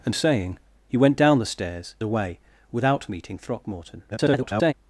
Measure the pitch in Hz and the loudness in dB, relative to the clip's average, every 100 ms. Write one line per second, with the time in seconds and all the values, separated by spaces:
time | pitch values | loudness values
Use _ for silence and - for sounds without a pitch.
0 | - - 165 127 90 90 _ _ _ 117 | -4 0 2 2 -2 -8 _ _ _ 4
1 | 139 139 147 139 107 - 90 87 85 - | 4 6 4 4 0 -6 -6 -8 -12 -8
2 | 107 110 95 87 _ _ _ 120 135 139 | -2 -2 -2 -8 _ _ _ -2 0 0
3 | - 92 - 92 - 117 - 92 82 - | -4 -10 -10 -14 -8 -8 -8 -12 -12 -20
4 | _ 110 147 131 127 104 165 - | _ -2 0 0 0 0 0 0